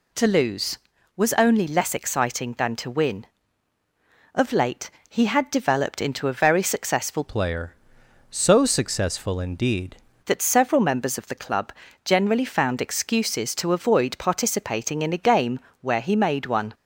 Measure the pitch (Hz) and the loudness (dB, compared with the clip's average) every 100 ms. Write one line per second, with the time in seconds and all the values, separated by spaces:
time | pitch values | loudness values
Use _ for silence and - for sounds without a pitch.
0 | _ - 226 185 123 98 - - _ _ | _ 0 2 4 2 -2 -8 -10 _ _
1 | _ - 226 - 233 226 160 160 - - | _ -2 0 4 4 4 2 0 -2 -6
2 | - 139 123 - 120 117 120 113 131 127 | -4 0 -2 -2 -8 -4 -4 -4 -6 -2
3 | 147 98 - _ _ _ _ _ _ _ | -2 -2 -12 _ _ _ _ _ _ _
4 | _ _ _ - 254 208 123 - - _ | _ _ _ -2 0 2 0 -2 -14 _
5 | _ - 226 262 285 269 - 135 143 - | _ 0 2 2 0 -2 0 0 0 -2
6 | 143 135 139 127 156 170 190 - - 131 | -6 -2 -4 2 4 4 0 -4 -2 -2
7 | - - 147 110 90 82 85 _ _ - | -2 -6 -4 -2 -2 -2 -8 _ _ -20
8 | _ _ _ - - 214 269 - 117 - | _ _ _ -2 4 6 4 0 -2 -2
9 | 92 - - 90 90 87 123 98 92 - | -2 -2 -4 -4 -4 -2 -2 -2 -6 -14
10 | _ _ - - - 247 254 302 175 127 | _ _ -4 -2 2 2 4 2 2 0
11 | 127 - - - - 101 101 - - _ | -2 -6 -8 -12 -2 -4 -4 -14 -20 _
12 | - 185 202 226 254 - 131 127 - - | 0 2 4 0 0 0 0 -2 -4 -6
13 | - 226 220 - 113 - 170 175 240 196 | -2 -2 0 -4 -4 -4 -2 0 2 2
14 | 123 - - 175 226 - - 113 - 151 | 2 -2 -2 -2 -2 -4 -4 -6 -4 -4
15 | 156 175 240 220 120 127 - _ 127 117 | -2 0 2 4 2 -4 -10 _ -2 -2
16 | 131 214 185 143 131 110 107 - | 0 0 2 -2 0 -2 -2 -10